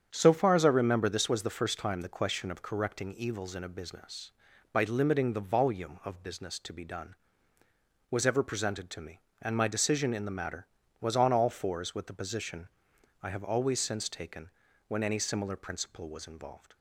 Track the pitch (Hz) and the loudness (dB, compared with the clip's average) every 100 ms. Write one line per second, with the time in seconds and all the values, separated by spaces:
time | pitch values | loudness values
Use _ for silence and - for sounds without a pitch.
0 | _ - 165 160 196 180 151 131 120 117 | _ 6 8 8 6 8 8 6 4 4
1 | 107 104 - 117 107 - 113 - 107 92 | 2 2 0 0 -2 -2 -2 -2 -2 -4
2 | 87 - 98 - 95 85 - 104 104 - | -6 -2 -2 0 -6 -8 -6 -2 -2 -4
3 | 95 98 117 107 92 92 90 87 87 - | -10 -6 -6 -4 -6 -8 -8 -8 -12 -14
4 | - - - _ _ - _ 110 107 120 | -16 -16 -16 _ _ -20 _ 0 2 2
5 | 147 147 127 107 95 117 135 98 80 82 | 4 4 2 -2 0 2 2 0 -8 -10
6 | 98 90 90 - 90 - - 85 85 87 | -12 -10 -12 -10 -10 -12 -12 -14 -10 -10
7 | 80 95 _ _ _ _ _ _ _ _ | -10 -18 _ _ _ _ _ _ _ _
8 | _ 123 127 131 131 107 104 98 90 - | _ 2 4 4 0 0 -2 -2 -10 -12
9 | 78 82 _ _ 113 113 110 107 - 151 | -14 -16 _ _ -2 2 2 2 2 2
10 | 139 110 104 95 85 82 - _ _ _ | 2 0 -4 -4 -6 -6 -14 _ _ _
11 | 113 120 127 120 120 - 101 85 90 104 | 0 4 4 6 2 0 -2 -2 -4 -8
12 | - 95 95 107 - 82 90 _ _ _ | -8 -8 -6 -4 -6 -10 -14 _ _ _
13 | _ _ 98 98 98 117 131 123 - 110 | _ _ -8 -6 0 2 2 0 -2 -4
14 | - - 85 82 80 _ _ _ _ 107 | -6 -8 -10 -10 -16 _ _ _ _ -2
15 | 107 107 - 107 98 95 - 90 - - | 0 0 -2 -2 -4 -6 -8 -8 -8 -10
16 | 82 78 80 80 76 - _ - | -10 -10 -14 -14 -14 -16 _ -20